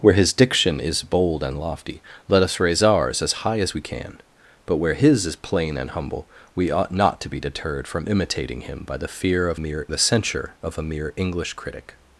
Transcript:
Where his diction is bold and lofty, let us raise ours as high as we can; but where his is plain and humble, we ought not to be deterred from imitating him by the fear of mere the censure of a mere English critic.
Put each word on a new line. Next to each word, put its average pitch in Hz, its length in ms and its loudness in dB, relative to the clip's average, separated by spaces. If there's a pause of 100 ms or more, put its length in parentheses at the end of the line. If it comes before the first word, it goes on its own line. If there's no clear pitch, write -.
Where 101 140 8
his 92 180 4
diction 90 460 4
is 73 240 -2
bold 85 400 0
and 69 160 -4
lofty, 78 420 -8 (260)
let 98 140 6
us - 180 0
raise 85 220 2
ours 95 400 4
as 78 120 -2 (100)
high 110 160 0
as 95 160 -2
we 76 60 -4
can; - 380 -10 (460)
but 87 120 0
where 78 180 0
his 135 320 6
is 80 80 -4
plain 82 420 -2
and 65 140 -6
humble, - 360 -6 (280)
we 87 160 0
ought - 200 0
not 95 300 2
to - 80 -8
be 69 100 -8
deterred 69 480 -6
from 78 220 -6
imitating 85 540 -2
him 69 260 -10
by 67 80 -6
the 76 140 -8
fear 90 400 0
of 80 100 -4
mere 78 340 -6
the 73 80 -4
censure - 680 0
of 82 140 -6
a 85 40 -4
mere 76 360 -6
English 87 360 -2
critic. - 420 -12 (240)